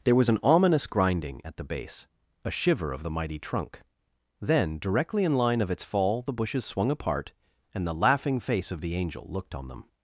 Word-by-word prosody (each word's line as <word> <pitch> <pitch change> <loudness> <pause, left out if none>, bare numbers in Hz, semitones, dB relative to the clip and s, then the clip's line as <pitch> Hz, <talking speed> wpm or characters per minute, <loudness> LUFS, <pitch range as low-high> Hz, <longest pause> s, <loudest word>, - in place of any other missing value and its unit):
There 125 -2 +5
was 125 -2 +6
an 110 - +4
ominous 160 - +6
grinding 90 - 0
at - - -13
the - - -8
base, - - -8 0.4
a - - -3
shiver 75 -4 +1
of 70 +4 -10
the 85 - -4
mighty 80 -1 -4
trunk, - - -6 0.6
then 80 0 +1
directly 160 - 0
in 150 -5 +2
line 120 -1 +3
of 100 -3 0
its 90 - -3
fall 100 +4 0
the 135 +2 -5
bushes 115 +1 -2
swung 125 - -1
apart 80 - -3 0.4
and 90 - -3
the 85 - -2
laughing 135 - +3
face 105 -8 -2
of 90 - -6
the 85 +1 -4
Angel 90 -4 -5
looked - - -8
on 70 -2 -9
them. 65 0 -15
100 Hz, 210 wpm, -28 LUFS, 80-130 Hz, 0.6 s, was